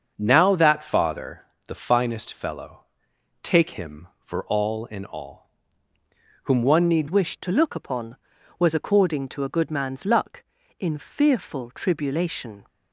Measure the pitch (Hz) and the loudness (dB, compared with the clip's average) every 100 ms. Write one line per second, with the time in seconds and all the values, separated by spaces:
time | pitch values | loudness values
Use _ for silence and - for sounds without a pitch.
0 | _ - 104 139 190 185 156 151 - 95 | _ -4 4 6 6 6 4 4 0 0
1 | 82 76 65 - _ _ - - - 120 | 0 -2 -10 -14 _ _ -14 -14 0 0
2 | 123 113 - - 85 76 71 - _ _ | 2 -4 -10 -8 -8 -6 -12 -16 _ _
3 | _ _ _ _ - 170 160 - 80 76 | _ _ _ _ 2 4 4 -4 -10 -10
4 | 87 _ _ 90 - 104 104 110 113 104 | -18 _ _ -8 -2 0 0 -4 -6 -10
5 | 98 78 69 - _ _ _ _ _ _ | -8 -10 -10 -16 _ _ _ _ _ _
6 | _ _ _ _ - 127 120 160 170 165 | _ _ _ _ 0 2 4 4 4 2
7 | 147 196 180 - - 214 320 - - 127 | 2 0 0 -4 -2 0 0 -2 -6 -6
8 | 117 120 _ _ _ _ 175 147 - 208 | -6 -14 _ _ _ _ 0 0 2 2
9 | 185 147 135 - 139 165 160 151 135 131 | 2 0 -4 -6 -4 -2 -2 -2 -4 -4
10 | 190 220 - - _ _ _ _ 175 151 | 0 0 0 -16 _ _ _ _ -4 -4
11 | - - 294 247 - 139 120 - - 160 | -8 0 2 2 -2 -8 -8 -4 -2 0
12 | 143 147 175 - 120 101 107 _ _ | 0 0 -2 -4 -8 -14 -18 _ _